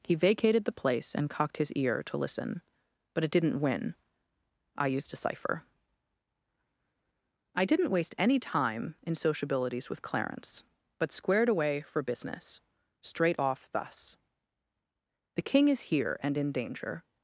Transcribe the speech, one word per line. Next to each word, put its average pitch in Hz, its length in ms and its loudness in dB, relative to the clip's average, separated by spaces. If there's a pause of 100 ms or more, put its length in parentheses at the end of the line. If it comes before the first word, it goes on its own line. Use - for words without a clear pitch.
He 170 120 4
vacated 214 500 4
the - 60 0
place - 440 -2
and 147 140 0
cocked - 280 -2
his 147 160 0
ear 127 300 0
to - 140 -6
listen - 440 -4 (520)
but 160 120 0
it 151 60 -2
didn't 160 280 2
win. 139 340 0 (840)
I 143 100 0
used 135 240 -4
a 143 60 -8
cipher. - 480 -4 (1900)
I 190 100 4
didn't 339 240 4
waste 175 300 0
any 247 180 4
time 131 640 -2
in 165 140 -2
sociabilities 131 760 -2
with - 140 -8
Clarence, - 580 -6 (380)
but 160 120 0
squared 220 380 2
away 151 320 0
for 147 220 -4
business, - 580 -6 (400)
straight - 380 0
off 135 320 -2
thus: - 440 -8 (1200)
"The - 80 -2
king 285 280 6
is - 200 0
here 123 320 0
and 143 160 -2
in 143 140 -2
danger. - 520 -6 (200)